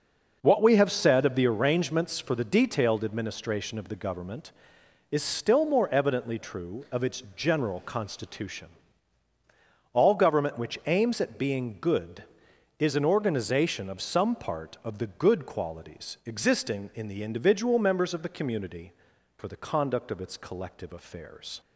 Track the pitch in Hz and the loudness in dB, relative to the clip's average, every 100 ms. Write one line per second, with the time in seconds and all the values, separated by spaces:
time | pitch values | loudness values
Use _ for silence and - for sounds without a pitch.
0 | _ _ _ _ 135 214 220 214 202 - | _ _ _ _ 4 6 8 8 6 4
1 | 160 131 135 127 123 107 139 170 147 160 | 6 6 4 4 2 4 2 2 2 -2
2 | 170 - - 120 110 202 254 - 120 110 | -2 -6 -4 -2 2 2 2 2 2 2
3 | 107 107 110 - - 104 - 110 87 104 | -2 -4 -6 -6 -4 -4 -4 -8 -8 -6
4 | 101 90 87 120 - _ - _ _ _ | -6 -6 -8 -10 -12 _ -20 _ _ _
5 | _ 147 - - - 262 311 277 196 131 | _ -4 -2 -2 4 4 4 2 2 2
6 | 139 123 117 113 - 101 87 107 143 123 | 2 0 -4 -8 -6 -10 -8 -10 -6 -4
7 | 123 - 101 - 160 160 113 92 - 120 | -4 -4 -14 -4 0 0 0 -4 -6 -6
8 | 104 - - - 101 - 92 82 _ _ | -6 -10 -14 -10 -10 -10 -16 -20 _ _
9 | _ _ _ _ _ _ _ _ _ 120 | _ _ _ _ _ _ _ _ _ 6
10 | 160 202 180 151 143 123 117 - - 180 | 6 6 4 4 0 -4 -6 -6 0 2
11 | 233 233 - - 139 135 123 98 170 127 | 2 0 -4 -2 -2 -2 -4 -4 0 0
12 | 85 87 - _ _ _ _ _ 151 139 | -2 -16 -20 _ _ _ _ _ 0 2
13 | 147 202 208 143 104 131 165 - 95 92 | 2 2 2 -2 0 0 0 -2 -8 -10
14 | - 175 214 240 - 82 82 - 113 104 | -2 0 0 -2 -4 -6 -8 -10 -10 -8
15 | 113 - 175 214 135 - 82 80 80 - | -8 2 2 2 -2 -6 -6 -8 -16 -16
16 | - - - 107 240 262 - 101 101 - | -16 -14 -12 -2 0 0 -2 -6 -6 -10
17 | 107 98 107 120 151 196 240 240 196 185 | -8 -6 -6 0 2 2 2 2 2 0
18 | 180 170 165 - 143 110 92 87 90 _ | -2 -4 -8 -6 -4 -4 -6 -12 -16 _
19 | _ _ _ _ 98 101 - 156 139 120 | _ _ _ _ -14 -12 -4 -2 0 -2
20 | - 92 92 - - 90 90 - 87 85 | -4 -8 -8 -10 -10 -10 -10 -12 -16 -14
21 | - 87 78 - - - _ | -16 -16 -16 -16 -14 -14 _